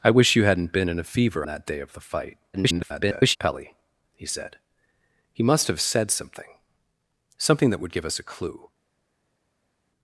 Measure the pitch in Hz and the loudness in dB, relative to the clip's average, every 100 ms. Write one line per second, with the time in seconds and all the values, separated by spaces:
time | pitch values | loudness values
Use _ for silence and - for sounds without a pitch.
0 | 113 120 120 117 101 90 87 95 90 85 | 6 6 6 6 4 2 0 0 0 -2
1 | 82 - 120 82 73 76 - 73 71 - | -4 0 0 -2 -6 -8 -8 -8 -8 -16
2 | - 85 73 - _ 95 90 85 - 73 | -8 -8 -8 -16 _ -2 0 0 -4 -2
3 | 101 - 127 - 80 67 69 _ _ _ | -2 2 0 2 -2 -4 -14 _ _ _
4 | _ _ - 73 - - _ _ _ _ | _ _ -10 -10 -12 -18 _ _ _ _
5 | _ _ _ - 117 156 - 85 - 120 | _ _ _ -2 2 2 2 -2 0 0
6 | 104 - 69 - - - _ _ _ _ | 0 -4 -6 -16 -20 -20 _ _ _ _
7 | _ _ _ _ - 151 135 98 87 90 | _ _ _ _ 2 4 4 2 -4 -6
8 | 80 - - - 85 - - _ _ _ | -6 -8 -10 -8 -8 -8 -20 _ _ _
9 | _ _ _ _ _ _ _ _ _ _ | _ _ _ _ _ _ _ _ _ _